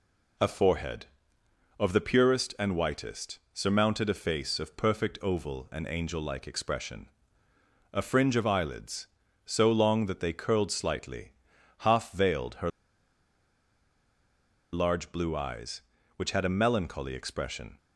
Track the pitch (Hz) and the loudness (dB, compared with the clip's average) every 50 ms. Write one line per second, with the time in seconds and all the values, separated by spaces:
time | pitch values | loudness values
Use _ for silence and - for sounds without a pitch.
0 | _ _ _ _ _ _ _ _ 104 101 - - 101 92 85 80 71 65 60 57 | _ _ _ _ _ _ _ _ -2 -2 2 4 4 4 4 4 -2 -8 -8 -10
1 | - - _ _ _ _ _ _ _ _ _ _ _ _ _ - 107 95 87 104 | -14 -20 _ _ _ _ _ _ _ _ _ _ _ _ _ -2 -2 2 2 2
2 | - - - 127 127 127 127 127 - - - - 104 101 92 82 82 78 76 - | 2 4 4 6 6 6 4 2 -2 -6 -6 -4 -4 -2 0 0 0 -2 -2 -6
3 | - 53 - - - - - _ _ _ _ - - 98 101 104 107 110 107 - | -10 -12 -12 -12 -14 -14 -16 _ _ _ _ -2 0 2 4 4 4 4 2 0
4 | 110 104 98 - - - 80 73 65 - - - 78 - _ - - 110 104 - | 0 -2 -2 -2 -2 -2 -2 -2 -2 -4 -4 -6 -6 -8 _ 0 0 0 0 0
5 | 113 - - - - 98 92 82 73 73 67 65 65 - - 78 82 - 80 85 | -2 -4 -4 -4 -2 -2 -2 0 -2 -6 -8 -8 -10 -10 -8 -8 -6 -4 -4 -4
6 | 85 80 85 80 78 73 67 67 - - - - - - 73 62 - - 62 53 | -4 -4 -4 -6 -4 -6 -6 -8 -10 -10 -10 -8 -4 -4 -4 -4 -4 -10 -12 -14
7 | 52 - _ _ _ _ _ _ _ _ _ _ _ _ _ _ _ _ - 101 | -16 -20 _ _ _ _ _ _ _ _ _ _ _ _ _ _ _ _ -4 -4
8 | - - - 131 135 135 120 120 107 110 98 95 85 71 62 55 53 - - - | -2 2 4 4 4 6 4 2 2 4 2 2 0 -2 -6 -10 -12 -12 -12 -12
9 | - _ _ _ _ _ _ _ _ - - - 110 113 113 110 107 107 110 110 | -12 _ _ _ _ _ _ _ _ -6 2 4 4 6 6 6 6 6 4 2
10 | 110 95 92 - - 87 85 - - - 113 107 107 85 - - - 85 76 65 | 0 -2 -2 -2 -2 -4 -4 -4 0 0 2 2 2 0 -2 -4 -2 -2 -2 -4
11 | - 65 64 58 - - _ _ _ _ _ _ _ _ _ _ - 107 113 117 | -6 -10 -12 -12 -12 -16 _ _ _ _ _ _ _ _ _ _ 2 4 4 4
12 | - - - 90 98 92 82 69 62 62 - - - 85 _ _ _ _ _ _ | 2 -4 0 2 2 2 2 0 -4 -6 -8 -4 -6 -6 _ _ _ _ _ _
13 | _ _ _ _ _ _ _ _ _ _ _ _ _ _ _ _ _ _ _ _ | _ _ _ _ _ _ _ _ _ _ _ _ _ _ _ _ _ _ _ _
14 | _ _ _ _ _ _ _ _ _ _ _ _ _ _ - 85 87 87 87 85 | _ _ _ _ _ _ _ _ _ _ _ _ _ _ -2 0 2 2 2 0
15 | - - - 85 85 82 78 73 71 64 60 57 58 - - - _ _ _ _ | -2 -6 -4 -2 0 0 0 -2 -4 -6 -8 -10 -10 -12 -12 -14 _ _ _ _
16 | _ _ _ - 92 - - 98 92 92 92 98 110 120 123 107 85 - - 73 | _ _ _ -6 -6 -2 -2 0 0 2 2 4 4 4 2 0 -2 -4 -6 -8
17 | 67 67 65 64 - - - 82 67 64 - - 60 52 50 _ _ _ _ | -8 -6 -8 -8 -10 -8 -6 -6 -6 -6 -8 -12 -12 -14 -16 _ _ _ _